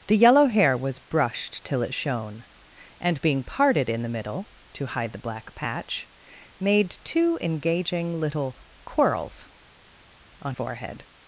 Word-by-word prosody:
The 215 - +5
yellow 250 +6 +9
hair 200 - +5
was 135 +1 -4
brushed 145 -7 -1
till 130 -4 -1
it 120 - -3
shone, 115 -5 -4 0.5
and 175 -5 0
being 140 -5 +2
parted 265 - +3
in 115 0 -1
the 120 - -4
middle, 115 - -5 0.3
to 140 - -5
hide 115 -2 -4
the 100 - -10
black 110 0 -9
patch, - - -5 0.5
made 200 -1 +3
two 335 0 +2
engaging 170 +1 -1
little 145 -4 -3 0.3
"quirls" - - +1 0.9
on - - -5
forehead. - - -7
150 Hz, 140 wpm, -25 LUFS, 120-190 Hz, 0.9 s, yellow